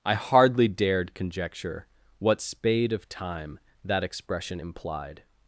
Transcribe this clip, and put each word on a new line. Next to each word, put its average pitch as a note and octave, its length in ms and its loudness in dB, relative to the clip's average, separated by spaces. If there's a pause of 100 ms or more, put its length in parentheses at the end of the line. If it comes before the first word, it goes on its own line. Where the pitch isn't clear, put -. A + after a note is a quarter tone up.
I G#2+ 120 0
hardly B2+ 520 6
dared F#2+ 460 0
conjecture F2 720 -6 (320)
what A2 240 2
spade A2+ 500 0
of G#2+ 160 -6
time E2+ 520 -10 (240)
that F#2+ 200 0
expression F2+ 560 -6
implied. D#2 680 -10 (240)